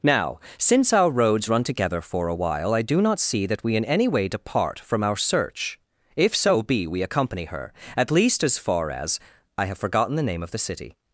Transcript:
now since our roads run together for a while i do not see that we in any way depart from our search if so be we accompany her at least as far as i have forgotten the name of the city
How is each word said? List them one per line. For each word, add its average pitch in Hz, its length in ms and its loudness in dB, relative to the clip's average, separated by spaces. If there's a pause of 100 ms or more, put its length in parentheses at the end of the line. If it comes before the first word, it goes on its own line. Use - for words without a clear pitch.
now 104 360 2 (180)
since 247 360 2
our 185 180 4
roads 110 360 2
run 113 160 2
together 90 380 -2
for 87 260 -4
a 85 80 -2
while 85 400 -2
i 113 80 0
do 147 200 2
not 214 180 0
see 98 260 -2
that 104 180 -4
we 113 120 0
in 113 80 2
any 180 240 0
way 110 200 2
depart - 520 -2
from 107 240 -2
our 104 120 0
search - 640 -2 (380)
if 185 200 2
so 180 260 2
be 107 240 0
we 90 160 -2
accompany 95 440 -2
her 69 260 -10 (240)
at 127 140 0
least 196 340 4
as 135 140 0
far 85 320 0
as 69 300 -6 (360)
i 98 100 0
have 95 120 -6
forgotten 113 380 0
the 160 60 0
name 87 200 -2
of 85 80 -8
the 110 80 -6
city - 380 -8 (180)